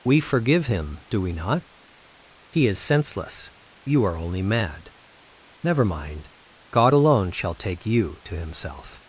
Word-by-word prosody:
We 135 +5 +5
forgive 145 +3 +2
him, 80 - -4
do 105 - -1
we 90 -1 -3
not? 95 - -3 0.9
He 155 -6 +4
is 100 -4 +1
senseless; 150 -1 +1 0.3
you 140 -1 +3
are 85 -4 -1
only 85 +3 -5
mad. 95 -7 -2 0.7
Never 165 -6 +2
mind; 75 -5 -6 0.4
God 120 +4 +5
alone 145 - +5
shall 85 - -3
take 90 -3 -6
you 110 -9 -1
to - - -9
Himself. 85 -1 -6
105 Hz, 145 wpm, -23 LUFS, 85-140 Hz, 0.9 s, We